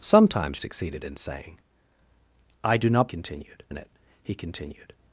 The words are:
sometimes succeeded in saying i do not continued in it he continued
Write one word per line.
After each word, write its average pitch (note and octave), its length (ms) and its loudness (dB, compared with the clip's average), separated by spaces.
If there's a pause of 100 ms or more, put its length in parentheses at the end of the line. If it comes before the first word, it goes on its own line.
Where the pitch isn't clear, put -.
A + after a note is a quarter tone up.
sometimes G#2 540 6
succeeded C#2+ 480 -6
in C#2 140 -8
saying D2 420 -8 (1040)
i A2+ 140 2
do A2+ 120 2
not A#2+ 200 4
continued - 600 -12
in C#2+ 100 -12
it D#2 120 -16 (320)
he - 140 -6
continued - 580 -12 (180)